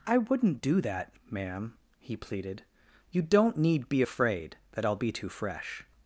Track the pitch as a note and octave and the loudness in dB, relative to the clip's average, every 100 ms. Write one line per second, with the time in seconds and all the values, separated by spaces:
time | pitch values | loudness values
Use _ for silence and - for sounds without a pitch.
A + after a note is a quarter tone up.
0 | - B3 A3 C4 A#3 B2+ C3 F#3 B2+ F#2 | 2 2 2 2 2 2 2 2 2 -4
1 | - - - G#2 F#2+ F#2 A2+ - _ _ | -6 -12 -8 -6 -4 -6 -8 -12 _ _
2 | - G#2+ - G2+ F#2+ G2+ - _ _ _ | -10 -10 -6 -8 -6 -10 -16 _ _ _
3 | _ F3+ D#3+ G3+ A3+ D#3 D#3+ D#3 - C#3 | _ -4 4 4 4 4 2 2 0 2
4 | B2 - A#2+ F#2 D#2 - _ - G#2 G2+ | 2 2 0 0 -6 -16 _ -2 -2 0
5 | A#2 - G2 - G2+ E2 - - - _ | -2 -4 -8 -6 -6 -6 -10 -12 -16 _